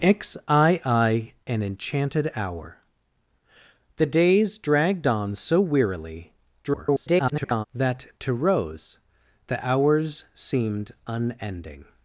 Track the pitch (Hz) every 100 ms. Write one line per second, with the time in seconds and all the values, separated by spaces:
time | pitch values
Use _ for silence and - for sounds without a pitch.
0 | 175 208 - - - 147 160 175 135 117
1 | 113 113 113 _ - 113 101 98 - 143
2 | 139 156 147 113 95 85 78 - _ _
3 | _ _ _ _ _ _ _ _ _ -
4 | 151 151 175 196 214 - - 147 165 190
5 | 143 107 101 101 - 170 185 143 107 87
6 | 80 80 82 _ _ _ - 143 - 139
7 | - 175 131 147 - 113 107 120 131 127
8 | - _ - 120 170 175 80 80 - -
9 | _ _ _ _ - 123 127 131 143 151
10 | 160 147 - - - 131 110 104 104 -
11 | - 117 120 120 107 90 82 71 71 _